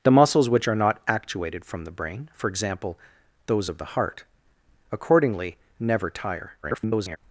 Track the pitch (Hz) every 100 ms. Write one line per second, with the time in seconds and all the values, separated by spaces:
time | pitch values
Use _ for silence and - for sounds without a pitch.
0 | 131 131 147 160 123 120 - 110 107 107
1 | - 110 - 98 85 87 - 90 82 87
2 | 82 104 151 - 110 92 104 92 95 85
3 | - _ _ _ - 107 90 78 87 -
4 | 107 - - _ _ _ _ _ _ -
5 | - 165 139 95 90 - _ _ 117 113
6 | 85 - 104 85 - - 80 73 110 110
7 | 90 80 _